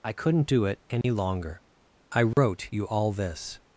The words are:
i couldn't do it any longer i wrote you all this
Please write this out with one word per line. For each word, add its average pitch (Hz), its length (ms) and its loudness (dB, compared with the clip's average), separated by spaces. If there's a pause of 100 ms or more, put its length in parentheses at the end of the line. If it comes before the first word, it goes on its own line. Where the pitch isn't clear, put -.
i 113 100 -6
couldn't 160 340 2
do 120 180 4
it 98 240 -2
any 123 220 0
longer 92 500 -2 (480)
i 120 120 2
wrote 113 480 2
you 104 160 -4
all 107 260 0
this 95 460 -6 (180)